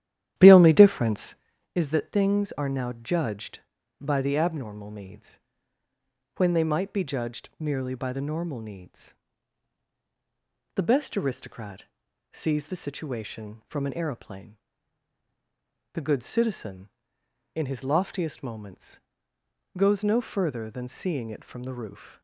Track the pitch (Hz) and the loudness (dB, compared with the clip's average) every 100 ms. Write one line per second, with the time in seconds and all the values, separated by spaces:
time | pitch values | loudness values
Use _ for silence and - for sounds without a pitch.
0 | _ _ _ _ 190 185 170 156 202 - | _ _ _ _ 12 12 10 10 8 8
1 | 113 104 - - _ _ _ 180 147 151 | -2 -2 -8 -18 _ _ _ -6 -2 -2
2 | - 202 196 202 202 - 139 135 123 117 | -2 0 2 0 -2 -4 -4 -2 -4 -8
3 | 117 170 127 104 - - _ _ _ _ | -4 -2 -2 -6 -12 -18 _ _ _ _
4 | 143 139 139 143 170 160 110 104 104 104 | -4 -2 0 0 -2 -4 -8 -10 -12 -12
5 | 95 101 - - _ _ _ _ _ _ | -12 -16 -20 -20 _ _ _ _ _ _
6 | _ _ _ - 180 170 160 151 202 202 | _ _ _ -2 0 2 2 0 -2 -4
7 | 156 131 120 117 - _ 151 135 127 127 | -4 -4 -6 -10 -18 _ -4 -4 -4 -6
8 | 131 127 143 156 170 127 107 98 90 - | -6 -4 -4 -6 -6 -8 -10 -12 -16 -20
9 | - _ _ _ _ _ _ _ _ _ | -20 _ _ _ _ _ _ _ _ _
10 | _ _ _ _ _ _ _ - 175 277 | _ _ _ _ _ _ _ -4 0 0
11 | - 202 139 - - - 104 92 - _ | 0 -4 -4 -4 -14 -12 -12 -12 -20 _
12 | _ _ _ - 160 151 - 185 - - | _ _ _ -6 -2 -2 -4 -8 -8 -10
13 | 151 120 107 - 107 107 _ 147 139 151 | -8 -8 -8 -12 -12 -14 _ -6 -4 -4
14 | 160 120 - 95 98 107 _ _ _ _ | -6 -8 -12 -14 -14 -20 _ _ _ _
15 | _ _ _ _ _ _ _ _ _ - | _ _ _ _ _ _ _ _ _ -8
16 | 143 139 - - 233 - 104 95 98 _ | -2 -2 -2 0 0 -2 -12 -14 -18 _
17 | _ _ _ _ _ 160 135 131 135 156 | _ _ _ _ _ -6 -6 -6 0 0
18 | 185 - 165 - 127 113 101 - - - | 0 -6 -6 -6 -10 -10 -12 -16 -20 -20
19 | _ _ _ _ _ _ _ 175 196 202 | _ _ _ _ _ _ _ 0 0 2
20 | 208 226 - 202 175 120 110 120 123 - | 0 0 -2 -2 -2 -4 -8 -8 -10 -6
21 | 185 151 113 107 - 123 127 123 107 90 | -4 -4 -6 -10 -12 -10 -8 -8 -10 -12
22 | - - | -20 -20